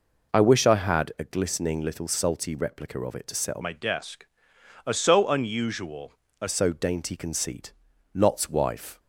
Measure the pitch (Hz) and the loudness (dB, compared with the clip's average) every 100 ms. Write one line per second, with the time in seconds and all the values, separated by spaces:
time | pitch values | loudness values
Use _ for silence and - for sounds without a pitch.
0 | _ _ _ 107 107 127 120 104 95 82 | _ _ _ 6 8 8 6 4 4 0
1 | - - 78 92 92 - 85 78 78 - | 0 -6 -6 -4 -2 -2 -2 -2 -4 -6
2 | 85 - 90 78 - 73 80 - 76 67 | -6 0 0 -2 -6 -4 -6 -6 -12 -8
3 | 62 64 - - - - 87 80 110 82 | -8 -8 -10 -8 -6 -6 -8 -6 -6 -6
4 | - - - _ _ _ _ - - 113 | -8 -18 -20 _ _ _ _ -12 -4 0
5 | - 185 - 143 113 110 117 107 87 73 | 4 4 4 0 0 -2 -4 -6 -8 -10
6 | 71 _ _ _ 101 - 92 80 90 90 | -14 _ _ _ -6 0 0 2 -2 -2
7 | - 92 82 80 - 62 - _ _ _ | -6 -8 -6 -6 -6 -8 -16 _ _ _
8 | _ 90 104 - - 76 67 57 - - | _ 2 4 4 -2 0 0 -4 -14 -18